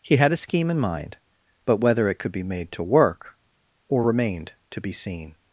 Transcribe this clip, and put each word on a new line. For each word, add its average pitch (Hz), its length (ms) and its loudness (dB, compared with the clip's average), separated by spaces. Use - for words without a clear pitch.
He 151 160 2
had 143 140 6
a 165 60 0
scheme 170 320 -2
in 165 100 -2
mind, 82 380 -4
but 113 120 4
whether 113 320 2
it 95 100 -4
could - 120 -6
be 92 120 -6
made 90 300 -6
to 87 100 -8
work 110 540 2
or 127 160 0
remained 113 520 -2
to 104 100 -10
be 95 120 -8
seen. 80 420 -8